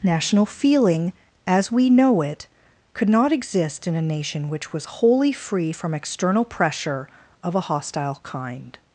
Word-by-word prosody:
National 190 +4 +3
feeling, 195 - +2 0.3
as 190 +3 +2
we 250 +2 +3
know 250 -7 +6
it, 150 +1 -7 0.5
could 225 -3 0
not 235 +7 +4
exist 180 - -2
in 170 -2 -2
a 165 - -2
nation 155 -1 -4
which 155 0 -7
was 155 -3 -7
wholly 260 +5 +3
free 190 - -4
from 165 0 -5
external 185 +8 0
pressure 155 - -3 0.3
of 175 +1 -4
a - - +3
hostile 145 -4 -4
kind. 130 -2 -11
175 Hz, 155 wpm, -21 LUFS, 150-225 Hz, 0.5 s, know